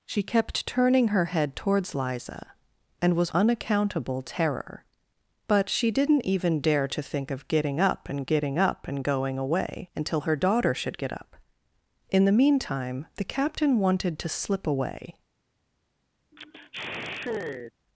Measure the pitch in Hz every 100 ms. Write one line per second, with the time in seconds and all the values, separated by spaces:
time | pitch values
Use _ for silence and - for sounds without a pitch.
0 | - 214 196 233 220 - - - 247 262
1 | 226 202 170 175 147 - - 196 185 139
2 | 127 123 - - - - _ _ _ _
3 | 175 170 175 170 214 240 - 208 208 165
4 | 127 131 131 - 160 135 - - _ _
5 | _ _ _ _ - 208 196 - 226 214
6 | 277 294 - 190 180 156 156 151 139 -
7 | - 143 135 135 - 156 147 139 190 -
8 | - 139 131 151 143 143 190 - - 139
9 | 135 135 135 131 135 175 - - - -
10 | 151 156 160 151 185 233 185 127 - -
11 | 135 - - - _ _ _ _ _ _
12 | _ 190 196 214 285 277 - 135 127 127
13 | - - 196 - 277 - 294 240 190 185
14 | 180 156 160 - - 196 - 135 127 -
15 | - - _ _ _ _ _ _ _ _
16 | _ _ _ - - - - - - -
17 | - - 247 214 165 135 117 _ _